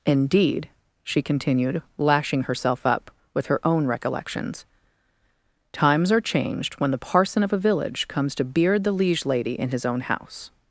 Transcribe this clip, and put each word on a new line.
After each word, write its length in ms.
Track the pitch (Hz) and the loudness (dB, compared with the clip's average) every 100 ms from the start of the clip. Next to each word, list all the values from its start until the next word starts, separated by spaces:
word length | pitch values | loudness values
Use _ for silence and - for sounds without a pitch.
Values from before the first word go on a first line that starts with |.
Indeed," 640 | - 139 135 196 165 - - _ _ _ | 2 2 4 4 4 0 -8 _ _ _
she 180 | - 151 | -2 -2
continued, 600 | - 143 - 127 127 160 - - | 0 -2 2 0 0 -4 -8 -2
lashing 460 | 147 147 147 139 | 2 2 2 -4
herself 420 | 131 123 127 123 | -2 -2 0 0
up 260 | 127 120 - _ _ | 0 0 -4 _ _
with 140 | 143 - | -6 -2
her 120 | 139 | 0
own 200 | 160 165 | 2 2
recollections, 800 | 139 117 131 - - - - - - _ _ _ _ _ _ _ _ _ _ | 0 -2 -4 -6 -6 -8 -8 -10 -16 _ _ _ _ _ _ _ _ _ _
"times 400 | - 147 151 180 | 2 4 4 4
are 100 | 220 | 2
changed 540 | - 156 - - - | 2 -2 -2 -4 -8
when 160 | - 139 | -2 -2
the 60 | 131 | -2
parson 460 | - 180 190 - | 2 2 2 0
of 100 | 202 | 0
a 40 | 202 | 0
village 500 | 208 180 - - - | 0 0 -2 -6 -6
comes 280 | - 139 | -2 -2
to 80 | - | -2
beard 400 | 131 147 170 208 | -2 2 2 2
the 80 | 196 | 0
liege 340 | 190 185 165 | 0 0 0
lady 340 | 135 127 120 127 | 0 -2 -2 -4
in 100 | 131 | -4
his 160 | 127 | -2
own 160 | 123 123 | -2 -2
house. 500 | 127 110 - - - _ _ | -2 -4 -4 -18 -18 _ _